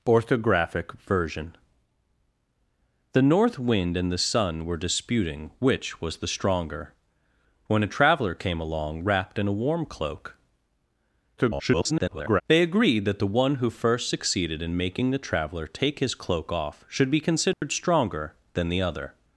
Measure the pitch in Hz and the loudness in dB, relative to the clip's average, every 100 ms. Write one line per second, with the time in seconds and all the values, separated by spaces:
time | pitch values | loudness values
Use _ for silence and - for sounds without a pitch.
0 | - 113 113 127 110 90 82 87 - - | 6 4 4 0 4 2 2 -4 -6 -14
1 | - 95 80 80 80 - _ _ _ _ | -2 0 0 -4 -10 -14 _ _ _ _
2 | _ _ _ _ _ _ _ _ _ _ | _ _ _ _ _ _ _ _ _ _
3 | _ 131 135 175 240 233 120 107 87 87 | _ 4 6 6 4 0 0 2 2 0
4 | 90 90 - 120 95 80 80 82 85 - | 0 0 0 0 0 -2 -4 -4 -2 -4
5 | - 120 85 73 76 _ 131 92 - - | -2 -2 -2 -4 -12 _ 0 0 -4 -8
6 | 82 - - - 101 92 80 78 76 _ | -8 -6 -8 -2 0 0 -2 -8 -12 _
7 | _ _ _ _ _ _ _ 110 104 - | _ _ _ _ _ _ _ 0 0 4
8 | 143 160 104 82 98 82 78 80 76 80 | 4 4 0 -2 -4 -2 -2 -4 -4 -2
9 | 92 95 95 - 101 101 127 170 151 - | 0 0 0 -4 -2 -2 -2 -4 -6 -4
10 | 76 73 - - _ _ _ _ _ _ | -6 -6 -16 -20 _ _ _ _ _ _
11 | _ _ _ _ 123 69 - 123 - 160 | _ _ _ _ 0 0 0 0 2 -2
12 | 90 - 71 95 - 160 175 196 240 110 | -2 -4 0 0 4 2 4 2 2 2
13 | 101 101 101 113 131 139 120 - 117 123 | 0 -2 0 2 2 2 -2 0 0 0
14 | - 165 - 101 85 78 82 87 92 - | -2 -4 -2 -2 -2 -4 -2 -2 -2 -2
15 | 127 135 - 85 76 82 78 - 139 147 | -2 -2 -2 -2 -2 -6 -10 -4 -4 -2
16 | 131 - - 85 - 85 73 - - - | -4 -4 -4 -4 -2 -4 -4 -8 -14 0
17 | 135 151 - 160 - 180 143 - - 165 | 2 2 0 0 0 -2 -6 -4 0 2
18 | 110 80 76 _ _ - 85 92 90 71 | 0 -4 -10 _ _ -2 0 0 -2 -4
19 | 69 _ _ | -10 _ _